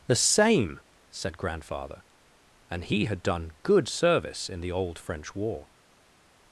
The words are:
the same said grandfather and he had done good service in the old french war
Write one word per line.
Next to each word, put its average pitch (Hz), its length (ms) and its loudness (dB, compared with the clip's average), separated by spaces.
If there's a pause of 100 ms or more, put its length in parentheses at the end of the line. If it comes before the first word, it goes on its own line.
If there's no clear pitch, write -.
the 123 80 4
same 147 640 4 (300)
said - 260 -8
grandfather 80 640 -8 (680)
and 87 160 -6
he 196 200 0
had 101 180 -4
done 82 300 -2 (100)
good 185 260 4
service 143 600 0
in 92 120 -8
the 87 100 -4
old 87 280 -2
french 78 360 -8
war 98 340 -6 (840)